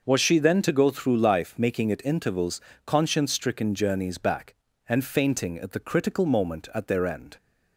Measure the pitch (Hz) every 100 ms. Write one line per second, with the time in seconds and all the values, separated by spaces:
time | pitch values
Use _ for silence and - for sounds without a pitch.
0 | - 131 - 170 151 190 190 139 139 131
1 | 135 120 110 92 82 - 120 - 110 101
2 | 135 160 - 90 87 - - - - 151
3 | 156 160 139 - 127 - 107 101 104 95
4 | 92 87 101 85 - _ _ _ - 117
5 | 131 - 139 131 95 82 98 - - 170
6 | 202 - 175 117 87 80 - 113 - 95
7 | 90 73 64 - _ _ _